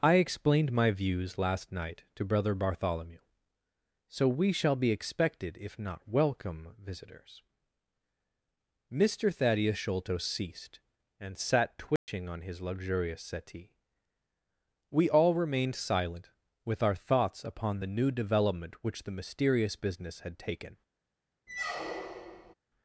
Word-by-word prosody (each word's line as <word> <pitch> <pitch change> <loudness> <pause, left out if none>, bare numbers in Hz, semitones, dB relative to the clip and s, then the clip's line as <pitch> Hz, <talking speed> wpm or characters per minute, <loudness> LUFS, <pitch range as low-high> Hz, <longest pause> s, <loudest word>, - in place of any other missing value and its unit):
I 155 +4 +9
explained 150 -5 +4
my 115 -1 +5
views 95 -2 -2
last 95 0 -1
night 85 -2 -7
to 105 - -3
Brother 105 0 +2
Bartholomew: 85 -3 -2 0.9
so 135 - +2
we 175 +10 +3
shall 155 -5 +3
be 125 -2 +2
expected, 110 - -1
if 100 0 -11
not 95 -7 -7
welcome, 105 - 0
visitors." 95 -3 -14 1.5
Mister 205 - +3
Thaddeus 110 - +2
Sholto 95 -2 -2
ceased, 85 0 -5 0.4
and 95 -1 -11
sat - - +2
twitching 90 -3 -3
on 85 -1 -8
his 90 0 -10
luxurious 90 -2 -3
settee. 85 +4 -11 1.1
We 160 +4 +5
all 165 +3 +7
remained 130 -7 +1
silent, 90 -4 -2 0.3
with 110 0 -3
our 105 -3 +4
thoughts 125 +6 +1
upon 105 -3 -4
the 95 +1 -5
new 130 +4 +2
development 105 -7 0
which 115 - -4
the 95 -2 -8
mysterious 115 +2 +1
business 85 -5 -6
had 90 0 -11
taken. - - -8
100 Hz, 120 wpm, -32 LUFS, 90-130 Hz, 1.5 s, I